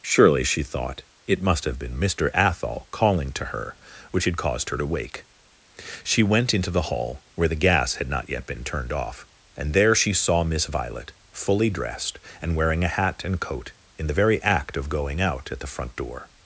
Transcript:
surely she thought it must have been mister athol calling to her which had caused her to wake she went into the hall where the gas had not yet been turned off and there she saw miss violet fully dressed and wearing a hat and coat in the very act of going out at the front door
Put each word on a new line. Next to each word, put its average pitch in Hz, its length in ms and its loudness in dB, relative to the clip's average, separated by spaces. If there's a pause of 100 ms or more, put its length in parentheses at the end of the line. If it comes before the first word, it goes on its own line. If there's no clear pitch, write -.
surely 78 420 6
she 73 200 0
thought 65 400 -6 (240)
it 92 160 0
must 92 220 2
have 60 120 -2
been 60 200 -6
mister 82 380 0
athol 92 560 0
calling 87 420 2
to - 120 -6
her 55 300 -8 (340)
which 92 160 0
had 87 100 0
caused 64 340 -2
her 64 80 -4
to 71 80 -2
wake 73 400 -6 (800)
she - 200 2
went 107 300 4
into 92 180 0
the 87 120 2
hall 60 380 -4 (140)
where 85 120 2
the 78 80 2
gas 76 400 2
had 65 140 -6
not 65 200 -4
yet 62 160 -6
been 60 180 -8
turned 65 280 -6
off 65 340 -6 (300)
and 76 180 -2
there 107 220 6
she - 160 2
saw 85 320 2
miss 82 220 0
violet 58 480 -6 (180)
fully 104 380 2
dressed 64 500 -6 (220)
and 82 160 0
wearing 80 260 2
a 90 80 0
hat 95 320 -2
and 92 160 -2
coat - 320 -6 (260)
in 80 100 -4
the 76 60 -2
very 104 280 4
act 92 340 0
of 69 140 -4
going 73 320 -2
out 73 300 -2
at - 100 -8
the - 120 -10
front 60 220 -8
door 62 360 -10 (140)